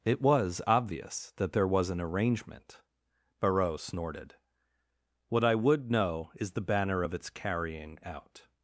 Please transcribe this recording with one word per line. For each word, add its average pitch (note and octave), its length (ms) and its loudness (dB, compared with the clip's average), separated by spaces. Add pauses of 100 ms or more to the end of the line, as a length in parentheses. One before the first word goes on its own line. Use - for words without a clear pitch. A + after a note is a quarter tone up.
"It A#2 180 0
was B2+ 440 2
obvious A2 720 -2
that F#2+ 160 -2
there G2 140 4
was F#2 220 2
an F2 120 -2
arrangement," F#2+ 800 -2 (580)
Barreau F#2 380 2
snorted. E2 580 -8 (960)
"What A2+ 140 2
I A#2 120 6
would B2 360 2
know F2 440 0
is G#2 160 -6
the A#2 100 -4
banner F#2+ 420 0
of E2+ 120 -2
its - 160 -8
carrying D#2+ 760 -6
out." - 440 -14 (160)